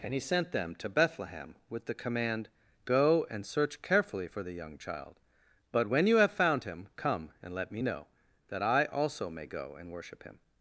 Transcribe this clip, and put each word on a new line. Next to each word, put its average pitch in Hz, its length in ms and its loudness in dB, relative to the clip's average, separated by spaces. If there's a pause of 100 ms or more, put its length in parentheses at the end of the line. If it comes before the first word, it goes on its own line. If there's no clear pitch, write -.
And 113 100 -2
he 135 60 0
sent 170 320 0
them 90 240 -2
to - 140 -6
Bethlehem 85 640 0 (140)
with 113 160 -6
the 120 80 -4
command, 117 560 -2 (360)
"Go 147 440 4
and 104 160 -6
search - 360 -2
carefully 139 460 2
for 98 180 -6
the 90 100 -6
young 78 260 -8
child, 76 400 -10 (540)
but 117 160 2
when 147 180 4
you 226 100 6
have 208 140 6
found 160 340 2
him, 90 300 -10
come 87 380 -2 (100)
and 90 100 -10
let 90 200 -4
me 110 100 -4
know, 90 260 -2 (420)
that 95 120 -4
I 123 240 4
also 143 440 -2
may 80 180 -8
go 69 280 -8
and 87 160 -12
worship - 320 -12
him." 52 160 -16 (220)